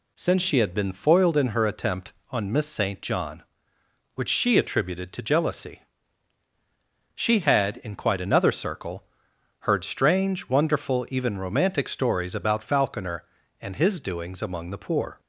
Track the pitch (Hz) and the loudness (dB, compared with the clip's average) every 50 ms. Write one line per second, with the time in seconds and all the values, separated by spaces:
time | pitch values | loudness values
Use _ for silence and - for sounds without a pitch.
0 | _ _ _ - - 175 185 185 185 - - 131 110 95 90 104 98 98 90 - | _ _ _ -2 2 2 2 4 2 2 4 4 2 2 2 -2 -2 -2 -4 0
1 | - 151 165 190 185 175 151 147 135 120 101 117 110 107 101 - - 110 92 92 | 4 6 6 6 6 4 4 2 0 2 2 2 2 2 0 0 -2 -2 -2 -2
2 | - - _ _ _ _ - 120 104 98 107 151 147 - - - 101 98 98 - | -6 -12 _ _ _ _ -4 -4 -2 0 0 0 -2 -2 -2 -2 -2 -2 -2 -6
3 | - - 113 92 82 73 78 82 - _ _ _ _ _ _ _ _ _ _ _ | -4 -4 -2 -2 -2 -4 -8 -12 -18 _ _ _ _ _ _ _ _ _ _ _
4 | _ _ _ - 127 - - - - 247 240 160 117 - - 120 95 90 90 85 | _ _ _ -6 -4 -2 -2 0 0 4 4 2 2 2 -2 -2 -2 -2 -6 -8
5 | 92 90 - - 110 - 143 170 170 120 92 - - - 76 - _ _ _ _ | -8 -8 -10 -10 -2 0 0 2 0 -2 -6 -6 -12 -14 -14 -16 _ _ _ _
6 | _ _ _ _ _ _ _ _ _ _ _ _ _ _ _ _ _ _ _ _ | _ _ _ _ _ _ _ _ _ _ _ _ _ _ _ _ _ _ _ _
7 | _ _ _ - - - 240 214 156 151 127 107 98 101 107 - - 110 101 - | _ _ _ -4 0 2 2 2 4 4 4 4 4 0 -2 -6 -10 -10 -10 -2
8 | - 117 101 92 90 98 123 175 185 151 - - - 87 78 - - 85 90 98 | 0 0 0 0 0 2 2 4 4 4 0 0 -6 -6 -6 -6 -8 -10 -10 -10
9 | _ _ _ _ _ _ _ _ _ _ _ _ - - 104 95 90 - - - | _ _ _ _ _ _ _ _ _ _ _ _ 0 0 0 2 0 -6 -2 2
10 | 135 143 180 190 190 190 190 185 - - 127 139 160 151 151 143 - - 131 123 | 2 4 4 2 0 -2 -2 -4 -2 2 2 2 4 2 0 -2 0 -2 -2 -2
11 | 123 - 135 127 123 120 101 95 95 92 95 131 170 196 190 147 131 - - - | -2 -2 -4 -2 -2 -2 -2 -2 -4 -2 0 0 0 2 0 -2 -4 -4 -4 -2
12 | 135 123 104 90 90 90 98 107 90 107 107 110 - - 143 139 139 - - 113 | 0 0 2 0 -2 -2 -4 -2 0 0 0 0 0 0 0 0 0 0 -2 -6
13 | 95 90 85 82 _ _ _ _ _ _ _ _ - 104 95 104 156 208 202 156 | -6 -4 -6 -8 _ _ _ _ _ _ _ _ -10 -10 -2 0 0 0 0 -2
14 | - - 90 85 85 90 92 90 113 92 90 85 82 87 98 - - - 170 143 | -4 -4 -4 -4 -6 -8 -6 -6 -6 -4 -4 -6 -6 -6 -8 -10 -6 -2 -2 -2
15 | 90 78 - _ _ | -2 -4 -10 _ _